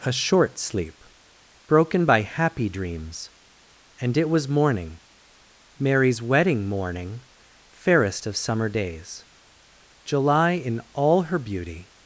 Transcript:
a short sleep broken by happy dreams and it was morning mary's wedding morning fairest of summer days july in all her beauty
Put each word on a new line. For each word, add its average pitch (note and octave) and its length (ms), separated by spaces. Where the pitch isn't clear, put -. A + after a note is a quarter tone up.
a B2+ 80
short D#3+ 460
sleep - 460
broken E3 380
by A#2+ 160
happy B2 480
dreams E2+ 600
and B2 180
it D#3+ 140
was D3+ 180
morning A#2 500
mary's C3 460
wedding C3 440
morning F#2+ 540
fairest C#3 540
of G#2 100
summer A2 320
days F2+ 580
july D3 500
in B2 280
all D#3 300
her E3+ 140
beauty F2+ 540